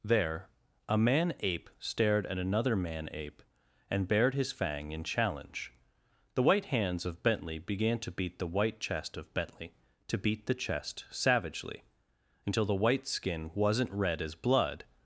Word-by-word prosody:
There 100 -8 +2 0.4
a 110 - +4
man 140 +10 +4
ape 90 -4 -1
stared 105 -3 +2
at 95 0 -3
another 110 +6 +2
man 80 -4 -3
ape, 75 -1 -9 0.5
and 100 -2 0
bared 110 +6 +5
his 135 -1 0
fang 75 - -3
in 80 +1 -6
challenge. - - -2 0.6
The 125 - +3
white 195 +8 +6
hands 95 - 0
of 85 -1 -5
Bentley 85 -9 +1
began 110 +6 0
to 115 - -6
beat 90 0 -4
the 90 - -2
white 105 +5 0
chest - - -3
of - - -11
Bentley - - -5 0.3
to - - 0
beat 105 +1 -1
the 130 - +2
chest 125 -12 -4
savagely, - - +1 0.6
until 105 +2 +2
the 105 - +1
white 120 +7 +3
skin 80 -10 -2
wasn't 105 +5 +2
red 95 -5 0
as 80 -1 -4
blood.... 125 +10 +2
105 Hz, 165 wpm, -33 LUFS, 85-115 Hz, 0.6 s, white